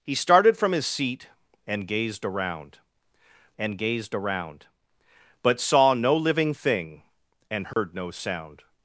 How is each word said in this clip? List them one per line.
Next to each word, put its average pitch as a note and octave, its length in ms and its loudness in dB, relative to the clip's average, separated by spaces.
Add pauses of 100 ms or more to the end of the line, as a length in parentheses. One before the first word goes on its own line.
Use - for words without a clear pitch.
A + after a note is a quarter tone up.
He C#3 120 -6
started G3 420 6
from G3 140 0
his D#3+ 160 -2
seat C3 400 -6 (400)
and G#2 200 -6
gazed A2 380 -6
around F2+ 540 -6 (800)
and G#2+ 200 -4
gazed A2 360 -4
around, F#2 520 -6 (760)
But B2 160 4
saw C3+ 340 6
no B2 220 2
living D#3 360 0
thing F2+ 520 -2 (440)
and G#2 200 -6
heard F#2+ 260 -4
no F2+ 160 -6
sound. E2 540 -10 (220)